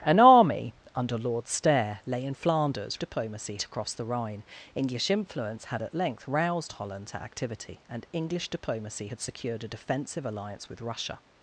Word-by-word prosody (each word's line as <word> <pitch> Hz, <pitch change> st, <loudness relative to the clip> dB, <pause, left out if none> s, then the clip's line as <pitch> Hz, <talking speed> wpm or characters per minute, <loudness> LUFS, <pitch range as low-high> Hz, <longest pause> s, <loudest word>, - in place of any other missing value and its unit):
An 155 Hz, +6 st, +6 dB
army, 240 Hz, -, +10 dB, 0.2 s
under 125 Hz, -2 st, -1 dB
Lord 120 Hz, 0 st, -2 dB
Stair, 120 Hz, -, +3 dB
lay 125 Hz, +1 st, -3 dB
in 135 Hz, -, -3 dB
Flanders 150 Hz, -2 st, 0 dB
diplomacy 105 Hz, -1 st, -6 dB
to -, -, -3 dB
cross 110 Hz, -, -4 dB
the 120 Hz, -, -7 dB
Rhine. 115 Hz, -3 st, -4 dB, 0.3 s
English 130 Hz, +6 st, 0 dB
influence 120 Hz, -, -2 dB
had 115 Hz, -, -4 dB
at 110 Hz, -, -7 dB
length 160 Hz, -11 st, -3 dB
roused 165 Hz, +3 st, 0 dB
Holland 100 Hz, 0 st, -9 dB
to -, -, -9 dB
activity; -, -, -8 dB
and 120 Hz, -1 st, -10 dB
English 170 Hz, +1 st, -3 dB
diplomacy 110 Hz, -9 st, -6 dB
had 115 Hz, +2 st, -10 dB
secured 120 Hz, -2 st, -6 dB
a 115 Hz, -, -8 dB
defensive 130 Hz, +5 st, -5 dB
alliance 100 Hz, -2 st, -8 dB
with -, -, -14 dB
Russia. 115 Hz, -1 st, -6 dB
120 Hz, 170 wpm, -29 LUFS, 110-155 Hz, 0.3 s, army